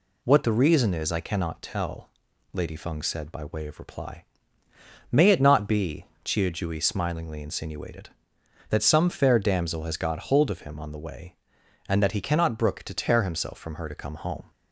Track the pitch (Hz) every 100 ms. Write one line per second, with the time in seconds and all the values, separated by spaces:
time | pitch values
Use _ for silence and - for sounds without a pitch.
0 | _ _ - 147 120 110 147 160 117 85
1 | 78 82 - 95 85 - - 104 85 -
2 | - _ _ _ _ 90 82 80 85 78
3 | - 92 76 71 76 78 76 73 71 -
4 | 78 73 _ _ _ _ _ _ - -
5 | - 123 196 170 139 135 101 107 92 76
6 | - _ - - 95 85 85 80 - 95
7 | 87 82 82 76 73 - 82 76 71 62
8 | - _ _ _ _ _ - 107 - 156
9 | 175 - 135 120 101 92 85 82 82 80
10 | 82 80 - 143 139 95 76 76 76 76
11 | 78 65 87 _ _ _ _ _ - 98
12 | 98 107 - 156 165 110 110 - - 95
13 | - 120 95 82 - - 82 78 80 78
14 | 76 80 90 82 - _ _